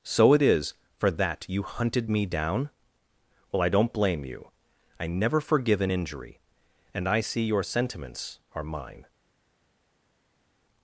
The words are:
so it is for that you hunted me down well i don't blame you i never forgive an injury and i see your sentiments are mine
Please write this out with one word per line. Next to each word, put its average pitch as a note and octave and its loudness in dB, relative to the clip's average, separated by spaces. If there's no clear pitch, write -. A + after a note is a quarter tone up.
so A#2 6
it D3 6
is F2+ 2
for G2+ 2
that E2+ -4
you F#2+ -2
hunted A#2 -2
me G#2+ 0
down F2+ -2
well F#2+ 0
i F2 4
don't G#2 4
blame F2+ 0
you A#1+ -12
i E2+ -4
never A2 0
forgive A2+ 2
an F#2+ 0
injury D2 -6
and F#2 -4
i G#2+ 2
see A2+ -4
your G#2 0
sentiments F#2 -6
are D2+ -6
mine D2 -10